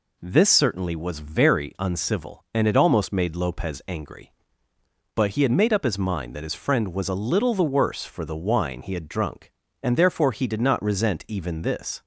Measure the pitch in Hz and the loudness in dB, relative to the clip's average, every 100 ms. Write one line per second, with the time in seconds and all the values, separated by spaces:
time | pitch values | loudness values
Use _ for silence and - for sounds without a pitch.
0 | _ _ 90 113 202 - 131 - 90 82 | _ _ 2 4 6 4 2 0 -4 -2
1 | 87 78 73 82 151 92 73 - 95 85 | -4 -6 -4 2 4 4 -2 -4 -2 -2
2 | - 101 - - _ 113 110 110 165 117 | -2 -4 -4 -16 _ 0 2 4 4 4
3 | - 98 87 85 90 - 82 71 - 82 | 2 -2 -2 -2 -4 -2 -6 -6 -8 -10
4 | 78 - - _ _ _ _ _ _ _ | -10 -16 -20 _ _ _ _ _ _ _
5 | _ - 104 117 131 135 233 214 123 104 | _ 0 0 2 2 4 4 2 0 0
6 | 92 85 60 69 78 - - 131 101 87 | 0 -2 -4 -8 -8 -6 0 0 0 -2
7 | 95 95 110 180 247 202 156 139 120 - | -2 -2 0 0 0 0 2 2 0 -2
8 | - - 78 78 90 117 73 64 - 92 | -12 -8 -6 -4 0 0 0 -6 -6 -6
9 | 76 107 98 - - _ _ _ 127 123 | -6 -4 -4 -4 -20 _ _ _ -2 2
10 | 180 - 143 117 120 107 127 127 107 95 | 2 4 0 2 -2 0 0 2 0 0
11 | 110 85 - 104 87 80 101 120 - - | 0 -2 -4 -6 -4 -2 -2 -4 -6 -12